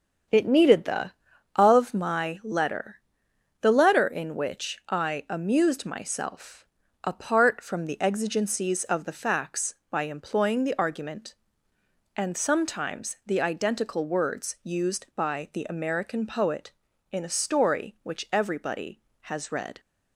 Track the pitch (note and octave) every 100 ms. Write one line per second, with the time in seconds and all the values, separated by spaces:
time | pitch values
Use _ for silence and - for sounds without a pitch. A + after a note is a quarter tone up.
0 | _ _ _ G#3+ G#3+ C#4 E4 F#3 - -
1 | F#3 _ _ _ _ - G#3 A#3+ A#3+ G3
2 | E3+ E3+ E3 F3 A3 E3+ D3+ - - -
3 | _ _ _ _ _ _ A3 A#3+ F4 G4
4 | G3+ - D#3+ D3 D3 - - - - F3+
5 | D#3+ D3+ - F3 F3 C4+ E4+ C4 - -
6 | - - - - - - _ _ _ _
7 | F#3+ - - A3+ A#3+ A3+ - F3 D#3+ D3
8 | F#3+ G3+ A3 G#3+ G#3 - F#3 F3+ - E3+
9 | D#3+ - A#3 E3 C#3 - - - _ D#3+
10 | D3+ D3 - G#3+ G#3 A#3 C4 - E3 D#3
11 | D3 G#3 - _ _ _ _ _ _ _
12 | _ - F#3+ F3 - D#4 D#4+ - C#3+ -
13 | - - G#3 F#3+ E3 E3 G#3 A3+ A3 E3+
14 | D#3 F3+ D#3 - - - - F3 F3+ F#3+
15 | - - D#3 C#3+ D#3+ E3 - E3+ D#3+ E3
16 | F#3+ A3+ A3 - F#3 D3 - _ _ _
17 | _ F#3+ E3+ - - D4+ G3+ D3 - _
18 | - D#3+ - G3+ G3+ D3+ C#3 - E2 -
19 | _ _ - D#3 - D3 - - _ _
20 | _